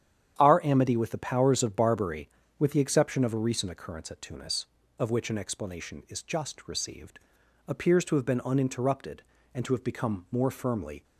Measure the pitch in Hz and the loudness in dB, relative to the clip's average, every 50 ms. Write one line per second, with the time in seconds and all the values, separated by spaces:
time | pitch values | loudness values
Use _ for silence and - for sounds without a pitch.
0 | _ _ _ _ _ _ _ - 143 143 156 180 - 147 139 131 131 123 120 113 | _ _ _ _ _ _ _ 6 8 8 8 8 6 4 4 4 4 4 2 0
1 | 113 - - - - - 131 123 131 135 131 - 127 113 95 - 113 113 117 101 | 0 -2 -4 -8 -6 -2 0 4 4 4 4 2 0 -2 2 2 4 4 4 2
2 | 104 85 78 78 71 _ _ _ _ _ _ _ 151 139 - 151 135 - - 156 | 0 -4 -4 -8 -10 _ _ _ _ _ _ _ -2 2 2 0 0 4 4 2
3 | 143 - - 135 127 117 110 110 110 117 117 - - 92 85 - - - 85 80 | 2 2 0 0 0 0 0 -2 -2 -2 -2 -2 -6 -8 -8 -10 -12 -12 -12 -12
4 | 82 - - _ - - 85 69 69 - - - - _ _ _ _ _ _ - | -12 -14 -14 _ -14 -16 -14 -14 -8 -6 -6 -6 -6 _ _ _ _ _ _ -4
5 | 135 110 117 117 - - 113 107 95 - - - 110 92 90 85 - - - 71 | -2 0 0 -2 -2 -2 -4 -4 -4 -8 -8 -8 -8 -10 -8 -10 -12 -12 -14 -14
6 | - _ - - - - - 160 143 - - - - - 80 - - - - - | -16 _ -14 -14 -10 -6 -6 -6 -6 -8 -12 -14 -14 -8 -6 -6 -6 -8 -10 -16
7 | 76 - _ - _ _ _ _ _ _ _ _ _ - - - - 180 175 180 | -18 -18 _ -20 _ _ _ _ _ _ _ _ _ -10 -8 0 2 4 4 4
8 | 170 - 160 147 123 - 127 123 - 131 131 139 131 127 - - 123 135 135 - | 4 2 0 0 2 0 -2 0 0 0 0 2 2 0 -2 -2 0 0 -2 -2
9 | - - - - _ _ _ _ _ _ _ 135 113 - 131 117 - 120 110 - | -6 -14 -14 -14 _ _ _ _ _ _ _ -8 -2 -2 -2 -2 -2 -6 -4 -2
10 | - 113 104 92 90 _ - 123 127 131 127 - - 127 120 107 85 76 73 69 | -2 -2 -2 -4 -6 _ -2 0 0 0 -2 -2 -4 -2 -2 -2 -4 -8 -12 -14
11 | _ _ _ | _ _ _